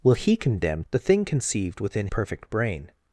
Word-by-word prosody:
Will 125 -1 +8
He 215 - +3
condemn 85 - -1
The 130 - +1
thing 200 +2 +4
conceived 110 - -1
within 100 0 -3
Perfect 95 - -5
brain 110 -10 -2
110 Hz, 175 wpm, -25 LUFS, 95-135 Hz, -, Will